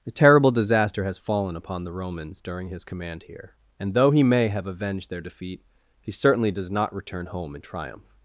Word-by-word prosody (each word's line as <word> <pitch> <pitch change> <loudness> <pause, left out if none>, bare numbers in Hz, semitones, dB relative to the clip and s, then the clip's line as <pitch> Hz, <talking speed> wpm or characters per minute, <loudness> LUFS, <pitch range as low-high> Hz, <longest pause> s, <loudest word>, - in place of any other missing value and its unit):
A - - -8
terrible 145 +2 +8
disaster 110 -3 +1
has 95 -1 -5
fallen 95 -2 -3
upon 90 +1 -9
the 85 - -9
Romans 90 -1 -9
during 90 0 -9
his 90 -2 -10
command 85 -2 -11
here; - - -18 0.2
and 100 0 -6
though 135 +3 +6
he 150 0 +5
may 125 -3 +4
have 100 -2 -5
avenged 95 0 -7
their 90 -1 -8
defeat, 90 +1 -13 0.4
he - - -10
certainly 120 -6 +3
does 95 -1 -7
not 105 0 -2
return 90 -2 -9
home 85 -6 -9
in 70 - -14
triumph. - - -11
95 Hz, 205 wpm, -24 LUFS, 90-110 Hz, 0.4 s, terrible